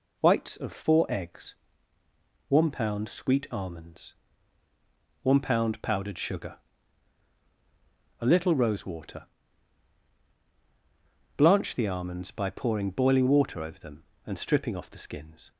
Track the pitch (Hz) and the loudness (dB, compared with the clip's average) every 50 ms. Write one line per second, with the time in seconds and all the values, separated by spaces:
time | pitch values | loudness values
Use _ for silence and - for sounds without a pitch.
0 | _ _ _ _ - 165 202 - - - - - - 107 - - - - 160 160 | _ _ _ _ 4 4 4 4 -2 -10 -8 -6 -8 -8 -8 -4 2 4 4 4
1 | - - 123 101 87 87 _ - - - - _ _ _ _ _ _ _ _ _ | 4 2 -2 -4 -4 -8 _ -16 -16 -16 -18 _ _ _ _ _ _ _ _ _
2 | _ _ _ _ _ _ _ _ _ _ 139 151 165 156 - - 117 107 104 104 | _ _ _ _ _ _ _ _ _ _ 2 2 2 2 0 -2 -4 -2 -2 -4
3 | 107 - - - - 127 131 139 139 - 127 104 95 92 85 82 80 82 82 - | -6 -8 -10 -6 0 0 0 0 0 -4 -6 -6 -6 -6 -8 -10 -14 -16 -18 -18
4 | - - _ _ _ _ _ _ _ _ _ _ _ _ _ _ _ _ _ _ | -20 -20 _ _ _ _ _ _ _ _ _ _ _ _ _ _ _ _ _ _
5 | _ _ _ _ _ 127 139 139 135 - 123 117 113 113 110 - - - 107 98 | _ _ _ _ _ 4 4 4 4 2 0 2 2 0 -2 -4 -2 -2 -2 -2
6 | 95 104 92 - - - 98 85 - 82 - _ _ _ _ _ _ _ _ _ | -2 -6 -6 -6 -6 -6 -6 -6 -8 -10 -14 _ _ _ _ _ _ _ _ _
7 | _ _ _ _ _ _ _ _ _ _ _ _ _ _ _ _ _ _ _ _ | _ _ _ _ _ _ _ _ _ _ _ _ _ _ _ _ _ _ _ _
8 | _ _ _ _ 117 123 160 180 180 185 165 131 120 113 107 98 - 98 85 80 | _ _ _ _ 2 4 4 4 4 2 2 4 2 2 0 -2 -4 -8 -8 -8
9 | 78 - - 80 - _ _ _ _ _ _ _ _ _ _ _ _ _ _ _ | -10 -12 -14 -14 -14 _ _ _ _ _ _ _ _ _ _ _ _ _ _ _
10 | _ _ _ _ _ _ _ _ _ _ _ _ _ _ _ _ _ _ _ _ | _ _ _ _ _ _ _ _ _ _ _ _ _ _ _ _ _ _ _ _
11 | _ _ _ _ _ _ _ - 143 165 196 196 - - - - 110 101 92 92 | _ _ _ _ _ _ _ 4 6 6 6 4 2 -4 -4 -2 -2 -2 -2 -4
12 | 90 90 87 90 92 - - - 101 95 - - - 120 110 104 98 98 92 - | -4 -6 -6 -6 -8 -8 -6 -4 -4 -4 -4 -2 -2 -2 0 0 -2 -2 0 2
13 | 127 131 131 131 127 127 143 143 139 - - 87 80 80 80 - - 76 73 76 | 2 4 4 4 4 4 4 4 2 2 -2 -8 -8 -8 -10 -12 -12 -12 -12 -14
14 | _ _ _ _ _ 107 98 - - - 151 131 - 120 98 90 - - - - | _ _ _ _ _ -8 -6 -6 0 0 0 0 0 -2 -6 -6 -10 -12 -14 -14
15 | - - - 76 78 78 80 - - - _ | -12 -10 -10 -10 -10 -14 -18 -20 -20 -20 _